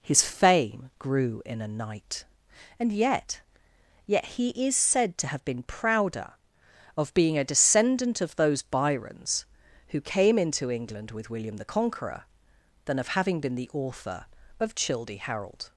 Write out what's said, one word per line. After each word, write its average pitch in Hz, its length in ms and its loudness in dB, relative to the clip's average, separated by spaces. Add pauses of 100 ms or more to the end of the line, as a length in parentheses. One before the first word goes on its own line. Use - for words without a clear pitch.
His - 220 4
fame 131 640 4 (100)
grew 131 460 0
in 113 160 -8
a 107 60 -6
night. 107 580 -8 (540)
And 233 120 2
yet 214 500 0 (680)
yet 202 180 2
he 247 240 -2
is 254 260 -2
said 233 420 2
to - 100 -4
have 135 180 -8
been 123 180 -4
prouder 214 680 -2 (680)
of 151 160 -2
being 160 240 4
a 139 60 2
descendant 240 800 4
of 170 140 -4
those 151 280 4
Byrons - 840 -2 (440)
who 151 100 -2
came 202 380 4
into 147 340 0
England 110 400 -8
with 110 180 -10
William 110 280 -6
the - 80 -10
Conqueror 214 580 -4 (600)
than 135 140 -2
of 123 100 -4
having 185 320 0
been 131 140 -2
the 123 180 -6
author 131 520 -8 (340)
of 220 160 -4
"Childe 117 460 -4
Harold." 107 440 -8 (100)